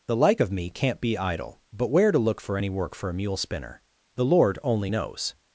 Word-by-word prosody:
"The 115 - 0
like 205 - +5
of 95 - +2
me 90 -3 -4
can't 125 +7 -2
be 115 -2 0
idle. 95 -4 -5
But 125 +4 -2
where 195 +7 +6
to - - +4
look 110 -1 +1
for 100 - -4
any 100 0 -2
work 95 -2 -4
for 95 - -6
a - - -7
mule 95 +1 -3
spinner, - - -6 0.3
the 125 - +1
Lord 175 +5 +5
only 110 -8 0
knows!" 110 +1 -3
105 Hz, 240 wpm, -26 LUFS, 95-125 Hz, 0.3 s, where